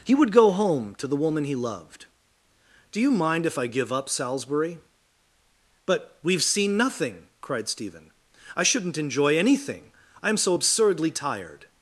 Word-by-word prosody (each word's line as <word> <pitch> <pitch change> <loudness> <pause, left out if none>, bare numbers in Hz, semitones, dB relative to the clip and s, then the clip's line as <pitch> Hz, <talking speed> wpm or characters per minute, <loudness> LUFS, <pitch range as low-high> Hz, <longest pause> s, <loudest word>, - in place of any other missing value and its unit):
He 255 - +4
would 305 +1 +4
go 230 -3 +8
home 160 - -1
to 140 - -8
the 145 - -1
woman 155 +1 -1
he 140 -1 -4
loved. 115 - -8 0.9
"Do 210 - -3
you 280 +3 +3
mind 165 -6 +1
if 160 - -2
I 120 - -2
give 125 0 -3
up 135 +1 -3
Salisbury?" 145 +5 -3 1.1
"But - - -3
we've 180 -1 +2
seen 200 0 +2
nothing!" 245 +2 -2
cried - - -6
Stephen. - - -8 0.4
"I - - +1
shouldn't 180 - +2
enjoy 145 +1 +1
anything, 270 +8 0 0.3
I 205 - 0
am 215 - +1
so 190 -3 +3
absurdly 180 -2 +3
tired." - - -7
160 Hz, 160 wpm, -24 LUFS, 140-215 Hz, 1.1 s, go